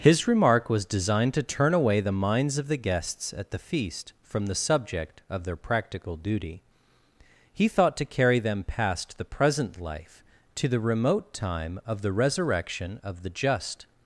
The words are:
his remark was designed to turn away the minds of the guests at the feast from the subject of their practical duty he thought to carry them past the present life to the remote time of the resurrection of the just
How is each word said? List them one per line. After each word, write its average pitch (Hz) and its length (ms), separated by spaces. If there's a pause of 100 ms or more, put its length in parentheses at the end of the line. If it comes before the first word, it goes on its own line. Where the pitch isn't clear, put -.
his 160 260
remark 160 400
was 107 160
designed 107 520
to 151 80
turn 151 320
away 113 240
the 101 120
minds 110 460
of 143 100
the 151 80
guests - 640
at 98 140
the - 80
feast - 540 (140)
from 104 200
the 95 80
subject 104 760
of 95 140
their 87 120
practical 98 600
duty 90 480 (920)
he 208 140
thought 180 300
to 147 80
carry 123 340
them 107 240
past - 560
the 92 60
present 139 540
life 80 440 (320)
to - 120
the 123 120
remote 117 560
time 85 500
of 110 160
the 101 100
resurrection 110 920
of 92 180
the 95 80
just 120 560 (200)